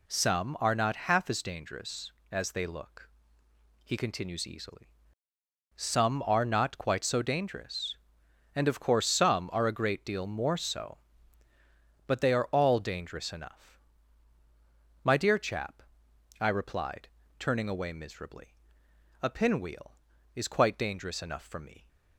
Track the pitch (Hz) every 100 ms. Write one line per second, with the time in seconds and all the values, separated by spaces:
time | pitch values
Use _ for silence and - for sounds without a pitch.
0 | _ - 117 90 107 151 110 113 110 -
1 | - 180 - 117 - 85 73 65 - -
2 | - _ _ 98 92 92 90 80 - -
3 | - _ _ _ _ _ _ _ - 123
4 | 117 - 92 87 80 85 - - - _
5 | _ _ _ _ _ _ _ - - 127
6 | 113 139 104 107 120 107 131 - - 95
7 | - 123 117 147 196 - - - - -
8 | _ _ _ _ _ 143 143 131 - 117
9 | - - 175 95 90 113 113 110 110 101
10 | - 98 95 107 131 170 - - - -
11 | _ _ - _ _ _ _ _ _ _
12 | - 131 135 123 120 143 143 117 104 90
13 | 85 82 - 85 71 - - - _ _
14 | _ _ _ _ _ _ _ _ _ _
15 | 123 139 190 208 - 85 67 - - _
16 | _ _ _ - 110 98 - 95 71 -
17 | - _ _ _ - 120 104 95 87 82
18 | 78 - 80 - - _ _ _ _ _
19 | _ _ 131 - 233 170 90 - - -
20 | _ _ _ - - - 117 - 110 98
21 | 92 - 87 71 - 85 76 - _ _
22 | _